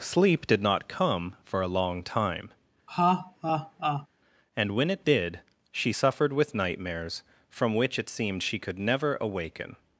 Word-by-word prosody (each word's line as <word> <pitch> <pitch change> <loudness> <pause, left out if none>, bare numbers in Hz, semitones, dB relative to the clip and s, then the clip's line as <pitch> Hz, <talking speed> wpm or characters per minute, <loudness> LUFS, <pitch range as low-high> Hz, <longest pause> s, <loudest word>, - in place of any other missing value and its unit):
Sleep 175 -2 +4
did 110 -2 +5
not 100 -4 +2
come 90 +1 0
for 95 - -2
a 95 - 0
long 90 -1 -1
time. - - -2 2.1
And 105 -1 0
when 145 +8 +3
it 195 -1 -3
did 105 - +3 0.3
she - - +1
suffered 135 +1 +2
with 150 0 +2
nightmares 85 -2 -3 0.3
from 115 -3 0
which 130 +3 +2
it - - -3
seemed 100 -6 -3
she 110 -2 0
could 95 -1 -7
never 135 +7 +1
awaken. 95 -7 -5
105 Hz, 145 wpm, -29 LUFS, 90-135 Hz, 2.1 s, did